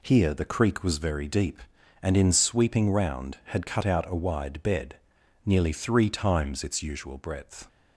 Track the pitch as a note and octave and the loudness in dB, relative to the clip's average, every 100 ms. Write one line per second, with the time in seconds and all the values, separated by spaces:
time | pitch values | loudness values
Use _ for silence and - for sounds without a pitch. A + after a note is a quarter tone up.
0 | - B2+ D#2+ D2+ - - A2 - F2+ D2+ | 6 4 6 0 -6 2 2 2 -2 -2
1 | D#2+ D2+ D2 G2+ F#2 - - _ _ _ | -4 -4 -2 0 0 -4 -20 _ _ _
2 | F#2+ F#2+ F#2+ F2 - A#2 A#2 A2+ G#2+ G2+ | 2 4 4 4 2 2 2 2 2 2
3 | F2+ C2 C2+ - - G2+ - - G2+ E2+ | 0 -4 -10 -12 -6 -6 -4 -2 0 0
4 | - F2 F2+ D2+ C#2+ D2+ G#2 F2+ C2 - | 0 -4 -2 -4 -6 -6 -2 -2 -4 -18
5 | _ _ _ _ G#2 F#2+ E2 D#2 - A#2+ | _ _ _ _ 0 2 2 -2 0 2
6 | G#2+ - G#2 F2 C#2+ C2 D2+ - D#2 C#2+ | 2 0 0 0 0 -6 -8 -8 -8 -8
7 | C#2 C#2 E2 C#2+ - - - _ _ | -12 -12 -10 -10 -12 -20 -20 _ _